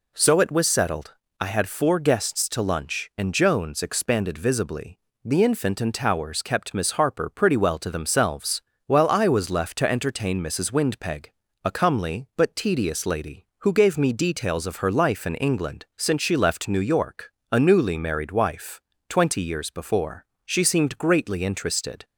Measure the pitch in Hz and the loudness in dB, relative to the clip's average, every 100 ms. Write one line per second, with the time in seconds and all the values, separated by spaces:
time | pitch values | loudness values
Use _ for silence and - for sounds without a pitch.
0 | _ - - 165 - 151 165 - 87 80 | _ 0 4 4 4 2 2 0 0 -4
1 | - _ _ _ 98 107 101 - 151 175 | -8 _ _ _ -2 -2 -2 0 2 2
2 | 147 117 - - - - 98 82 71 - | 2 2 0 -4 -4 -2 0 -2 -4 -8
3 | - - 95 85 196 139 80 73 87 - | -8 -4 -2 2 2 2 -2 -6 -6 -4
4 | - 117 92 78 107 127 87 76 - - | 0 0 0 -2 -2 0 -2 -6 -10 -20
5 | _ _ 113 151 233 233 98 98 113 - | _ _ 0 2 4 2 -2 0 -4 -2
6 | 120 85 78 76 - 123 - 101 87 - | 0 0 -2 -8 -2 -4 -2 -4 -2 0
7 | 151 - 80 - 202 131 95 80 - 82 | 0 0 -8 2 2 4 2 0 -6 -6
8 | 78 139 107 71 - - _ _ - 143 | -2 0 0 -2 -6 -8 _ _ 0 2
9 | 156 190 214 117 85 90 80 - 147 120 | 4 4 4 2 2 -2 -2 -2 0 0
10 | 139 - 98 92 80 - 90 135 143 110 | -2 -4 -2 -2 -2 -4 -2 0 0 -2
11 | 92 76 - _ _ _ 95 - 180 127 | -8 -10 -12 _ _ _ -6 0 2 2
12 | 82 90 135 - 160 - 214 - 90 78 | -2 -6 -8 0 0 0 -2 0 0 -2
13 | 95 80 76 71 _ _ 202 185 208 151 | -4 -4 -6 -16 _ _ 2 4 4 4
14 | 139 117 175 - 98 82 87 - 98 110 | 0 0 -4 -2 -2 -2 -4 -4 0 2
15 | 165 101 92 82 139 117 80 71 - - | 0 -2 -6 -2 0 0 -4 -8 -20 -6
16 | - 156 - 165 87 - - 98 104 156 | -2 0 0 2 2 2 -2 -2 2 0
17 | 87 - - _ _ 117 151 196 110 82 | -2 -8 -20 _ _ 2 6 6 4 0
18 | 80 78 76 101 101 73 - - _ _ | -2 -4 -2 0 0 -2 -16 -18 _ _
19 | _ - 170 - 85 80 76 - - 104 | _ 0 0 0 -4 -4 -6 -10 -2 -2
20 | 76 - _ _ - - 175 170 147 - | -2 -8 _ _ -4 0 2 2 0 0
21 | 160 175 - 117 95 95 85 - - - | 2 2 2 -2 -2 -2 -4 -6 -8 -14
22 | - | -18